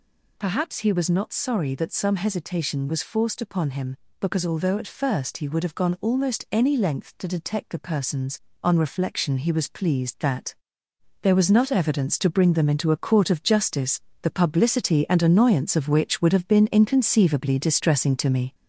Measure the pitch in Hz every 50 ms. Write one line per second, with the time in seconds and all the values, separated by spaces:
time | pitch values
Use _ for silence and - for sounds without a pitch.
0 | _ _ _ _ _ _ _ _ 208 190 175 247 330 _ - - - 214 190 175
1 | 165 170 175 185 - _ - - - - 240 202 151 135 135 131 165 - - -
2 | - 202 202 175 185 214 196 180 - - 180 175 151 - - 139 139 139 160 156
3 | - - - 220 226 226 - - 220 _ - 190 160 143 131 139 131 131 135 _
4 | _ - _ _ - 185 - 185 160 170 165 156 175 185 196 208 208 - - -
5 | 269 269 214 147 131 - - - 147 139 143 165 165 170 - - 185 175 175 -
6 | - 226 247 262 277 269 240 - - _ - 220 247 285 294 254 208 165 139 135
7 | - - _ _ - 170 180 170 _ - 214 214 - _ - 156 - - 165 143
8 | 135 - - 135 131 135 - - - - - _ - 175 175 165 160 143 - -
9 | 180 190 _ - - 147 135 127 135 165 156 160 151 - _ - 196 175 143 127
10 | 127 123 - _ - 143 127 131 - - - _ _ _ _ _ _ _ _ _
11 | _ - - _ - 196 185 185 175 175 202 226 262 - 269 196 156 160 143 143
12 | 135 139 - - - 175 - 196 185 180 165 160 151 147 147 147 - 160 156 -
13 | - - 226 214 190 - 185 151 _ - 220 214 - - - 143 131 131 - -
14 | - - - _ - 160 _ - 180 156 151 165 214 240 - 254 - - 170 147
15 | 147 - 185 170 170 165 170 202 240 254 202 139 151 202 - 160 139 147 147 151
16 | 156 - - - 170 165 190 190 180 _ 214 208 214 214 - 214 214 - 269 269
17 | 233 - - 226 196 160 151 135 - 135 135 135 - 160 - - - 170 151 135
18 | - 143 131 - - 139 131 127 123 131 _ _ _